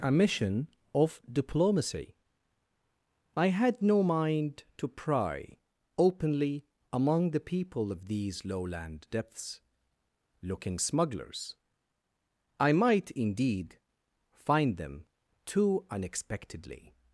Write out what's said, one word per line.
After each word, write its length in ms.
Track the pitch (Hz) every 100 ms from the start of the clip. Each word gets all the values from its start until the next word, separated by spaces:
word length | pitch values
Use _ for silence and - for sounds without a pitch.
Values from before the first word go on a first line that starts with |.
A 80 | 135
mission 560 | 147 208 - 101 101 151 _ _
of 260 | 143 160 - -
diplomacy. 840 | 127 - 147 190 196 123 80 65 _ _ _ _ _ _ _ _ _ _ _ _ -
I 100 | 185
had 340 | 185 247 247
no 200 | 202 208
mind 640 | 185 160 156 156 151 139 - -
to 100 | 143
pry 720 | - - 139 92 69 - - _ _ _ -
openly 680 | 160 180 156 143 143 143 _ _ _
among 400 | 127 139 165 175
the 80 | 151
people 520 | - 180 185 - 104
of 160 | 92 95
these 360 | 104 101 92
Lowland 640 | 95 95 90 87 80 78 -
depths, 500 | 113 - - - - _ _ _ _ _ _ _ _
looking 380 | 90 95 101 90
smugglers. 760 | - 151 165 95 58 - - - _ _ _ _ _ _ _ _ _ -
I 140 | 143
might, 380 | 156 240 208 -
indeed, 680 | - 107 98 131 95 80 - _ _ _ _ _
find 460 | _ - 151 143 85
them 260 | 76 71 - _ _ _
too 400 | - 196 208 190 -
unexpectedly! 1040 | 104 92 - - 104 - 82 64 64 - _ _